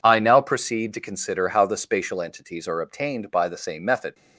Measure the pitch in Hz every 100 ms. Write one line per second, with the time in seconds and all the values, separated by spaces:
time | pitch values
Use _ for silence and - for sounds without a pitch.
0 | 113 113 110 131 135 131 - 113 113 104
1 | - 95 - 95 92 104 98 104 - 101
2 | 90 92 85 - - 85 85 82 82 -
3 | 143 127 101 87 87 - - 80 95 123
4 | 73 _ _